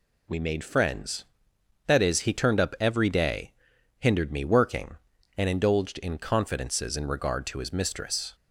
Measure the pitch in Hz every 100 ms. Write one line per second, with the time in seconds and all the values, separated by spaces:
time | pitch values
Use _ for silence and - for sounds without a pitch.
0 | _ _ - 82 80 78 - 139 85 58
1 | - - - _ _ _ _ _ - 143
2 | 90 80 - - 127 101 90 - 110 117
3 | 107 90 78 55 - _ _ _ _ _
4 | 127 92 76 73 69 120 117 - - -
5 | _ _ _ - 95 92 104 101 92 -
6 | 92 78 - 113 107 65 62 - 58 76
7 | 71 69 69 64 67 69 62 92 92 -
8 | - - - _ _